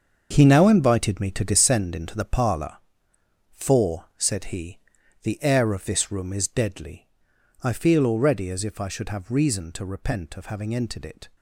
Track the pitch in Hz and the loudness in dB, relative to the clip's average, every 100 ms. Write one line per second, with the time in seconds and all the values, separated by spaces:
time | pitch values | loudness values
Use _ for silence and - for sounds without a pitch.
0 | _ _ _ - 143 139 202 208 131 117 | _ _ _ 6 8 8 8 6 4 2
1 | - 95 98 - 98 101 - 117 90 82 | 0 -4 -6 -4 -4 0 0 0 -2 -8
2 | 80 107 98 - 117 78 73 - _ _ | -8 -8 -4 0 0 -2 -6 -14 _ _
3 | _ _ _ _ _ _ - 131 95 80 | _ _ _ _ _ _ 2 2 2 -2
4 | - _ - 101 - 95 85 - _ _ | -12 _ -4 -4 -6 -8 -10 -16 _ _
5 | _ _ 113 107 139 135 113 95 - 98 | _ _ -6 -2 2 2 2 -2 -4 -4
6 | - 98 92 98 92 - 107 90 78 85 | -4 -6 -6 -4 -4 -2 -4 -6 -16 -18
7 | _ _ _ _ _ _ 127 110 165 165 | _ _ _ _ _ _ -6 0 2 4
8 | 127 113 147 104 90 92 101 - 98 - | 2 2 0 0 -4 -6 -8 -8 -10 -8
9 | 98 104 90 127 151 98 82 - 92 95 | -8 -8 -4 0 0 -2 -8 -10 -10 -6
10 | - 117 80 - - 104 107 120 113 - | -6 -6 -8 -14 -12 -8 -6 -4 -4 -8
11 | 78 - - _ | -12 -16 -20 _